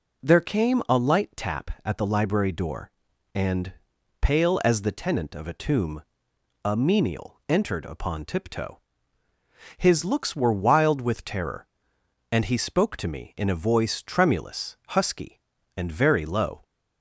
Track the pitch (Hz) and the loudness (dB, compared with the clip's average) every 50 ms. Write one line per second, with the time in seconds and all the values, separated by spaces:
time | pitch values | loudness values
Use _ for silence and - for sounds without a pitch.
0 | _ _ _ _ - 139 165 170 165 - - 208 226 240 254 247 - - 123 127 | _ _ _ _ 4 6 6 6 4 0 -2 0 0 2 2 0 2 2 2 2
1 | 120 135 156 196 208 _ _ - - 92 78 69 - - - - _ - 104 - | 4 2 2 2 0 _ _ -8 -6 -6 -6 -6 -6 -10 -12 -6 _ -6 -2 -2
2 | 104 98 107 104 107 95 101 104 101 95 82 78 90 80 67 55 - - _ _ | -2 0 2 0 0 0 0 0 0 0 0 -2 -4 -4 -4 -8 -10 -14 _ _
3 | _ _ _ _ _ _ _ 98 95 95 92 92 90 92 - - _ _ _ _ | _ _ _ _ _ _ _ -2 0 0 0 0 -2 -6 -10 -16 _ _ _ _
4 | _ _ _ _ - - 143 156 170 170 185 - - 120 117 107 98 107 - - | _ _ _ _ 0 2 4 2 2 2 0 2 2 2 0 2 0 -2 -4 -2
5 | - 180 175 110 80 73 - 76 78 82 82 _ - - 147 123 90 78 78 73 | -4 -2 -2 -2 -2 -6 -8 -10 -10 -10 -10 _ -2 0 0 0 0 -2 -4 -10
6 | - _ _ _ _ _ _ _ _ _ _ _ _ 104 104 113 127 160 202 214 | -14 _ _ _ _ _ _ _ _ _ _ _ _ -2 0 0 2 2 2 2
7 | 151 95 76 - - - _ _ _ - 151 190 208 - 98 80 - - 82 _ | 2 0 -2 -6 -12 -16 _ _ _ 0 0 0 0 -2 -6 -6 -6 -10 -10 _
8 | - 92 82 78 73 - - 185 _ - - - 73 - - _ _ _ _ _ | -4 -4 -4 -4 -6 -6 -6 -6 _ -6 -10 -8 -8 -10 -12 _ _ _ _ _
9 | _ _ _ _ _ _ _ _ _ _ _ _ - - - - - 180 175 151 | _ _ _ _ _ _ _ _ _ _ _ _ -20 -20 -8 2 4 4 4 4
10 | 165 185 262 294 - - - 156 127 120 110 98 92 117 143 156 156 156 151 139 | 2 -2 -2 -2 -2 -4 -2 2 2 2 2 4 4 4 4 6 4 2 0 0
11 | 120 120 113 - - - - 98 87 69 50 50 - _ _ _ _ _ _ _ | 0 -2 -2 -2 -6 -6 -6 -4 -4 -4 -6 -10 -14 _ _ _ _ _ _ _
12 | _ _ _ _ _ _ - 113 107 - 127 117 - - _ 180 208 - - - | _ _ _ _ _ _ 0 0 0 0 -2 -2 -2 -2 _ 0 0 0 -2 -6
13 | - 87 76 65 58 - _ - 104 98 92 80 82 110 117 117 113 110 - - | -6 -6 -6 -8 -10 -14 _ -2 0 0 0 0 0 2 2 2 2 0 -2 -6
14 | - - - - 185 170 113 78 57 - - - - - - _ _ - - 190 | -8 -4 0 2 4 4 2 0 -2 -8 -10 -10 -10 -10 -12 _ _ -2 0 0
15 | 190 - - - - - _ _ _ _ _ _ _ _ _ - 90 87 78 85 | 0 0 -6 -8 -12 -14 _ _ _ _ _ _ _ _ _ -6 -6 -6 0 2
16 | 131 156 143 90 78 78 87 107 98 - - - _ _ _ _ _ _ _ _ | 4 4 4 2 0 -2 -2 -2 -2 -2 -6 -12 _ _ _ _ _ _ _ _